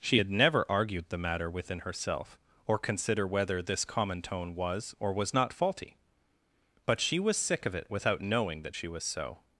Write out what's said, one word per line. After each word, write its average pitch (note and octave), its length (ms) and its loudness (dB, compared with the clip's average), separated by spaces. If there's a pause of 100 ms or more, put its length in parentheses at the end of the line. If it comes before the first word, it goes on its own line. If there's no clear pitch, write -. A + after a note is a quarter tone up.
She - 140 6
had G2+ 160 6
never C3 400 6
argued G2 380 0
the F2+ 80 -4
matter E2+ 340 -2
within F2+ 280 -6
herself, - 600 -6 (260)
or G#2+ 140 2
consider G2+ 480 0
whether F#2+ 340 2
this F#2 220 -2
common F#2+ 380 -2
tone F2 340 -6
was F2+ 440 -4
or G2+ 140 -2
was G2 200 0
not C3 200 2
faulty; - 440 -2 (880)
but A2+ 160 2
she - 180 0
was G#3 180 2
sick - 280 -2
of F#2 100 -2
it E2+ 160 -4
without G2+ 300 2
knowing G2 420 0
that D2+ 140 -8
she - 120 -6
was E2 160 -6
so. C#2 360 -6 (220)